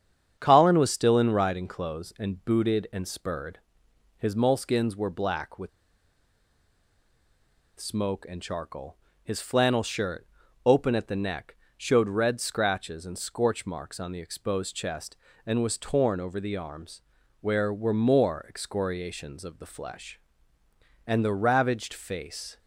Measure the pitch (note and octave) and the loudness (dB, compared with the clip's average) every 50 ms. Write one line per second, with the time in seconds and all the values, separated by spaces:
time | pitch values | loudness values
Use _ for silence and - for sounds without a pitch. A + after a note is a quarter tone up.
0 | _ _ _ _ _ _ _ _ - C#3+ C3+ C#3+ E3 F3+ F3+ E3 C#3 A#2+ - - | _ _ _ _ _ _ _ _ 6 8 10 10 10 8 8 6 4 4 2 2
1 | - A#2 A#2 A#2+ A#2 A#2 A2 G2+ G2 F#2+ F2+ F2+ F#2 F2+ - - F2+ E2 D#2 D#2+ | 4 6 6 6 4 4 4 2 2 2 0 -4 -8 -10 -8 -8 -6 -6 -6 -8
2 | - - - - A2 G2 F#2+ F#2 _ - A2+ A2+ A2 A2+ A2 G#2+ F#2 - - G2 | -10 -12 -10 -6 -6 -6 -6 -6 _ 2 2 2 4 2 2 0 -2 -4 -8 -8
3 | F#2 - - - _ F#2+ E2+ C#2+ C#2+ E2 F2+ - _ _ _ _ _ _ _ _ | -8 -8 -10 -8 _ -6 -6 -6 -8 -12 -14 -18 _ _ _ _ _ _ _ _
4 | _ _ _ _ - G#2+ G2+ A2 A#2+ B2+ C3+ C3 - - A#2+ A#2+ A#2 A#2 G2 G2+ | _ _ _ _ -4 -2 0 2 2 2 2 0 0 0 0 0 0 0 -2 -4
5 | G#2 G2 E2+ G2 G2 F#2+ F2 D#2 C#2+ _ - - F#2+ - _ _ _ _ _ _ | -4 -4 -4 -2 -2 -2 -2 -4 -8 _ -12 -14 -14 -14 _ _ _ _ _ _
6 | _ _ _ _ _ _ _ _ _ _ _ _ _ _ _ _ _ _ _ _ | _ _ _ _ _ _ _ _ _ _ _ _ _ _ _ _ _ _ _ _
7 | _ _ _ _ _ _ _ _ _ _ _ _ _ _ _ - - - - G#2+ | _ _ _ _ _ _ _ _ _ _ _ _ _ _ _ -14 -12 -6 -4 -2
8 | G2+ G2 G2 - - E2+ F#2 F2 - - F2+ E2+ D#2+ _ - C#2+ C2+ D2 - _ | -2 -2 -4 -6 -8 -12 -12 -12 -8 -6 -8 -8 -8 _ -12 -14 -14 -14 -18 _
9 | _ _ _ _ _ - G#2+ - - - - B2+ B2+ B2+ B2 A#2 A2 - - - | _ _ _ _ _ -8 -8 -8 -6 0 2 4 4 6 4 2 0 -2 -4 -4
10 | G#2+ F2+ E2 - - _ _ _ _ _ _ _ _ A#2+ C3 C#3+ - C3+ A#2+ A2 | -4 -4 -6 -10 -14 _ _ _ _ _ _ _ _ 6 6 6 4 0 0 0
11 | - - G2+ G2 G2+ G2 F2 C#2 - - _ _ _ _ _ _ - - C3 A#2+ | -2 -2 -4 -4 -2 -4 -6 -8 -10 -16 _ _ _ _ _ _ 0 4 4 4
12 | A2 G2+ G2 G#2+ A2+ A#2+ B2 A#2+ - - - - G#2+ G2+ F#2+ F#2 - - E2 D#2+ | 4 4 0 0 0 0 0 -2 -8 -6 -2 0 0 0 0 -2 -6 -10 -12 -10
13 | F2+ F#2 F2 - - - _ - A#2+ A#2 G#2+ - - G2 F2 D2+ C#2+ - - - | -10 -10 -10 -10 -10 -10 _ 0 0 0 0 -2 -8 -8 -8 -8 -10 -12 -10 -10
14 | F#2 F2 F#2 F2 E2 _ - - _ G#2+ G2 F#2+ F#2 - - - - F#2 D#2+ D#2 | -8 -8 -8 -10 -10 _ -14 -8 _ -2 -2 -2 -2 -4 -8 -6 -6 -6 -6 -6
15 | - - - _ _ - _ _ _ A2 A2+ A#2+ A#2 A2+ - - - - - C#3 | -10 -16 -18 _ _ -20 _ _ _ -2 -2 0 0 -2 -4 -6 -6 0 2 2
16 | C3+ A#2 G2 F2+ F2+ F#2 F2 G2+ G2 G#2 G2+ F#2+ E2+ D2+ D2 D2+ - - - - | 2 2 0 -2 -6 -6 -8 -6 -6 -6 -6 -6 -8 -10 -12 -14 -16 -16 -20 -20
17 | _ _ _ _ _ _ _ _ - G#2+ G#2+ G#2 G#2 G#2 G#2 G2+ A2 A2+ G#2+ G#2+ | _ _ _ _ _ _ _ _ -2 0 2 2 2 0 -2 -2 0 0 2 4
18 | A2+ B2 C3+ C#3 A#2 F#2 D#2+ D2+ - - - - - - - G2+ F#2+ F#2 F2+ F2+ | 4 6 6 6 4 4 0 -6 -10 -16 -14 -14 -12 -6 -4 -2 -2 -2 -4 -4
19 | F2+ F2+ - - - D2 C#2 - F2 F2 D#2+ - - - - - C#2+ C2 - - | -6 -8 -10 -10 -12 -12 -14 -12 -12 -14 -12 -14 -18 -16 -14 -12 -12 -12 -12 -14
20 | - - - _ _ _ _ _ _ _ _ _ _ _ _ _ _ _ _ _ | -16 -18 -18 _ _ _ _ _ _ _ _ _ _ _ _ _ _ _ _ _
21 | _ - A2+ A2+ G#2+ G#2+ G2+ G2 G#2 A#2+ B2+ C3 C3 B2 B2 A2+ - - - - | _ -2 0 0 2 0 0 2 2 4 4 4 4 2 -2 -4 -6 -12 -14 -16
22 | - - G2 E2+ D2 A2 - - - - - _ _ | -10 -10 -10 -10 -10 -12 -14 -14 -14 -14 -16 _ _